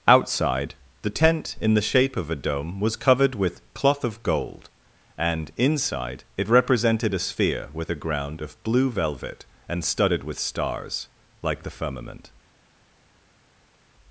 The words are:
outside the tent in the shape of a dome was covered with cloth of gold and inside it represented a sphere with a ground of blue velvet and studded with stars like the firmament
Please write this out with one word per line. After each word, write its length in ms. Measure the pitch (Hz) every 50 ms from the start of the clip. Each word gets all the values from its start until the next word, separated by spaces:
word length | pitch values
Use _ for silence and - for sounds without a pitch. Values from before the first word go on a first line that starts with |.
| _
outside 640 | - 123 131 - - - - 82 69 65 65 71 - - - - - _ _ -
the 80 | 107
tent 460 | - - 160 160 165 160 - - - -
in 140 | - 110 110
the 60 | 107
shape 360 | 101 - - 131 131 135 -
of 140 | 104 82 73
a 40 | 82
dome 440 | 71 - 78 71 71 73 85 95 98
was 160 | 101 113 113
covered 400 | - - 135 127 127 135 135 123
with 260 | 104 95 87 - - _ - _
cloth 280 | - - 139 143 - -
of 200 | 120 104 - -
gold 480 | 90 80 73 65 53 50 50 - - _ _ _ _ _ _ _ _ _
and 360 | - 82 85 82 80 78 - -
inside 680 | - 123 143 156 143 - - - 65 62 62 64 - - _ _
it 120 | - 101 98
represented 640 | 117 127 123 - 131 113 113 113 113 110 - 104 95
a 60 | 87
sphere 500 | - - - - 104 85 69 58 58 -
with 200 | 69 80 82 -
a 60 | 87
ground 440 | 73 82 80 76 71 71 73 78 78
of 220 | 78 73 - _ _
blue 260 | 110 113 127 135 131
velvet 540 | 113 98 82 78 71 67 69 60 50 _ - _ _ _ _
and 160 | - 87 87 82
studded 400 | - - - 104 92 90 80 60
with 160 | 76 73 -
stars 680 | - - - 85 76 67 60 52 50 52 - - - _ _ _ _ _ _ _
like 220 | - 80 78 71 -
the 60 | 78
firmament 600 | - - 82 73 67 62 58 55 52 50 - - _ - _ _ _ _ _ _ _ _ _ _ _ _ _ _ _ _ _ _ _ _ _ _ _ _ _ _ _ _ _ _ _ _ _ -